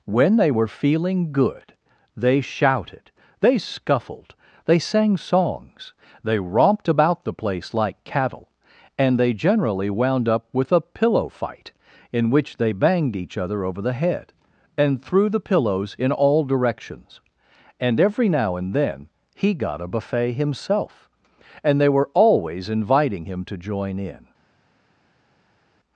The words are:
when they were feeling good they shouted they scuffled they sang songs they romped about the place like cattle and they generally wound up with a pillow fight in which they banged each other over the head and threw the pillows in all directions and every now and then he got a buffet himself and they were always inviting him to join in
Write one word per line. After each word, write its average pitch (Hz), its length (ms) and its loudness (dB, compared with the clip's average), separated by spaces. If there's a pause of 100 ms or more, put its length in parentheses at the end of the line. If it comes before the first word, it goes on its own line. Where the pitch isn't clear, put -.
when 135 320 4
they 175 140 4
were 113 160 2
feeling 165 640 -2
good 135 420 -2 (440)
they 127 240 2
shouted - 680 -2 (280)
they 247 180 4
scuffled - 760 -6 (300)
they 170 140 4
sang 214 380 2
songs 120 760 -4 (300)
they 110 160 0
romped 117 480 2
about 160 360 2
the 107 100 -6
place 95 400 -6
like 107 300 -2
cattle - 460 -6 (480)
and 127 220 2
they 123 140 2
generally 110 560 0
wound 123 380 0
up 110 240 0
with 131 200 0
a 170 100 4
pillow 175 460 0
fight - 440 -10 (400)
in 117 180 0
which 143 280 0
they 113 140 0
banged 143 440 0
each 90 220 -8
other 98 260 -4
over 92 180 -6
the 123 120 -2
head 151 380 -4 (460)
and 143 260 0
threw 202 260 2
the 208 100 -2
pillows 104 580 0
in 131 140 0
all 143 340 2
directions - 720 -4 (600)
and 123 200 0
every 208 300 2
now 113 260 0
and 90 180 -6
then 85 340 -4 (280)
he 202 180 0
got 87 280 -6
a 87 60 -8
buffet 120 460 -4
himself 147 760 -4 (540)
and 143 160 2
they 143 80 4
were 139 260 2
always 95 560 2
inviting 110 560 0
him 90 220 -6
to 104 100 -8
join 98 420 -6
in - 300 -10 (1700)